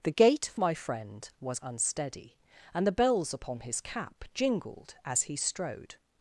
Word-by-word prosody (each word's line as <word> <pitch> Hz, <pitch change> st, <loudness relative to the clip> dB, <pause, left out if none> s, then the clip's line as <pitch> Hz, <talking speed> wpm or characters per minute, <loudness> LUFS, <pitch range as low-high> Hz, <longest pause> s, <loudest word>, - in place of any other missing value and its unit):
The 160 Hz, -, +1 dB
gait 230 Hz, -, +7 dB
of -, -, -9 dB
my 180 Hz, -5 st, +2 dB
friend 105 Hz, -7 st, -8 dB
was 125 Hz, -2 st, -4 dB
unsteady, 130 Hz, +3 st, -2 dB, 0.4 s
and 180 Hz, +4 st, +1 dB
the -, -, +6 dB
bells 220 Hz, -, +3 dB
upon 125 Hz, -2 st, -8 dB
his 120 Hz, 0 st, -2 dB
cap -, -, -8 dB
jingled 255 Hz, -8 st, -2 dB
as 125 Hz, -2 st, +4 dB
he 150 Hz, -, -8 dB
strode. -, -, -3 dB
145 Hz, 165 wpm, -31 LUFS, 125-200 Hz, 0.4 s, gait